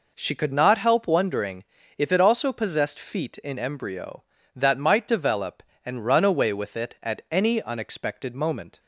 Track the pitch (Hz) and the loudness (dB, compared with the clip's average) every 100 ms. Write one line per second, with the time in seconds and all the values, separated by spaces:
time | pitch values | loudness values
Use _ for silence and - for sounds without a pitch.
0 | _ - - 147 147 139 165 214 226 233 | _ -10 -6 -4 -2 4 4 4 4 2
1 | - 165 190 131 101 92 - _ _ - | 4 2 2 -2 -4 -6 -18 _ _ -4
2 | 143 180 185 240 277 - 208 151 143 - | 0 4 4 4 -2 -2 -2 0 -2 -4
3 | - 208 131 - 147 135 127 143 110 92 | -8 -6 -6 -8 -8 -6 -6 -6 -8 -8
4 | - - _ _ _ 127 135 131 147 214 | -10 -14 _ _ _ 0 0 2 2 2
5 | - 220 139 107 92 _ _ _ - 123 | 2 0 0 0 -4 _ _ _ -8 -6
6 | 110 143 196 156 113 101 104 113 117 - | 2 4 4 2 0 0 -4 -4 -6 -6
7 | 117 107 _ 175 220 233 - 117 110 - | -8 -8 _ 0 0 0 -4 -8 -6 -6
8 | 113 - 127 123 160 127 85 - | -6 -6 -10 -4 -4 -4 -10 -18